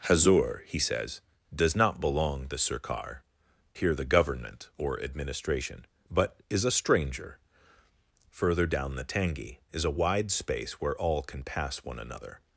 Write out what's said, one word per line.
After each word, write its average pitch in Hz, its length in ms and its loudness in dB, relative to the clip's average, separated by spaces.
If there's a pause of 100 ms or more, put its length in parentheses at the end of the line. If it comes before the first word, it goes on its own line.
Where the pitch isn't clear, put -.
Hazur, 82 600 6
he - 140 -6
says, 58 420 -4 (320)
does 80 220 2
not 110 260 2
belong 71 460 0
the 62 100 -6
Sirkar 57 640 -4 (540)
here 85 200 2
the 69 120 -2
Government, 65 680 2
or 69 240 -2
administration, 69 880 -4 (240)
but - 280 2 (120)
is 101 140 2
a 123 80 2
stranger. 80 640 0 (880)
Further 87 380 2
down 69 300 -2
the 64 80 -6
tangi 78 560 -4 (120)
is 76 120 -4
a 78 80 2
wide 95 400 0
space - 480 -4
where 73 180 -2
all 78 240 0
can 67 220 -10
pass - 400 -6
one 60 160 -10
another. - 400 -14 (160)